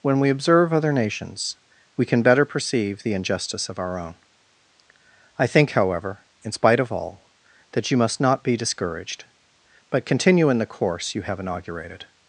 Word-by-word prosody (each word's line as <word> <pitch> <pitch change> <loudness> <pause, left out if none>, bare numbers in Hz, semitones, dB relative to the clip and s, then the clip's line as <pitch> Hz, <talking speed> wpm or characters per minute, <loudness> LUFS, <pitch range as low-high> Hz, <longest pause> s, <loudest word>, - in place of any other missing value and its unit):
When 135 -1 +2
we 140 0 +3
observe 165 +5 +4
other 155 -1 +2
nations, 115 -7 -3 0.4
we - - 0
can 120 -2 +2
better 125 +4 +7
perceive 110 -9 -3
the 115 - -2
injustice 95 -2 -3
of - - -12
our 90 0 -5
own. 85 -1 -11 1.2
I - - +3
think, 150 -4 +4
however, 95 0 -2 0.2
in 110 - -9
spite 115 +3 +4
of 130 - -2
all, - - -9 0.4
that - - -3
you 130 - +3
must 115 +2 +1
not 135 -1 +2
be 125 -2 +1
discouraged, 115 0 -5 0.6
but - - -1
continue 165 +4 +4
in 125 -3 +3
the 110 - -1
course - - -4
you - - -6
have 100 -1 -6
inaugurated. 90 -1 -9
115 Hz, 170 wpm, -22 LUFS, 95-140 Hz, 1.2 s, better